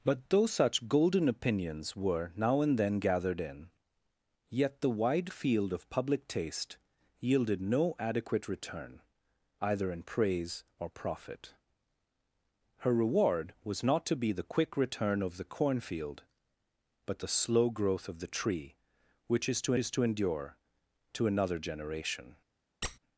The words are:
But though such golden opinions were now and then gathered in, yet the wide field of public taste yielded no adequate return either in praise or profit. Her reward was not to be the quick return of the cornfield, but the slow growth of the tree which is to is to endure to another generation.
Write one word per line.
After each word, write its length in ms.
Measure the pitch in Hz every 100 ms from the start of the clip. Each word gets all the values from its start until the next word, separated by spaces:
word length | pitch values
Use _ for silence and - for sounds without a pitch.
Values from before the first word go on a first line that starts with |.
But 260 | 147 135 -
though 180 | 190 226
such 400 | - 127 - 113
golden 420 | 143 170 185 151
opinions 640 | 113 127 101 87 76 78
were 360 | 101 95 85 85
now 260 | 87 113 139
and 160 | 151 123
then 200 | 101 101
gathered 420 | 98 90 92 87
in, 300 | 80 69 80 _ _ _ _ _ _ _ _
yet 320 | 117 139 -
the 80 | 139
wide 420 | 107 117 160 180
field 400 | - 139 110 98
of 180 | 90 -
public 360 | - 131 139 -
taste 520 | 110 80 - - - _ _ _ _
yielded 420 | 120 135 113 95
no 320 | 95 127 170 -
adequate 480 | 113 113 - 107 -
return 540 | 92 - 85 64 64 _ _ _ _ _ _
either 280 | 104 101 95
in 100 | 85
praise 640 | - - 104 90 85 - _ _
or 100 | 85
profit. 640 | - 95 80 - - - _ _ _ _ _ _ _ _ _ _ _ _ _
Her 180 | 123
reward 580 | 120 113 175 170 87 85 -
was 200 | 107 98
not 240 | 120 160 -
to 80 |
be 160 | 147 113
the 180 | 90 -
quick 260 | - 156
return 460 | - 127 - 104 101
of 160 | 95 87
the 60 |
cornfield, 800 | 90 - 147 127 - 82 76 69 _ _ _ _ _ _ _ _
but 140 | - 98
the 80 | 90
slow 420 | - - 117 120
growth 400 | 107 101 95 -
of 100 | 82
the 80 | 87
tree 480 | - 117 87 71 _ _ _ _ _ -
which 200 | 117 -
is 140 | 120
to 140 | - 127
is 140 | 117
to 140 | -
endure 540 | 120 104 95 76 71 - _ _ _ _ _
to 140 | - 117
another 320 | 101 95 85
generation. 760 | 82 76 76 80 - - 62 - _ _ _ _ - - _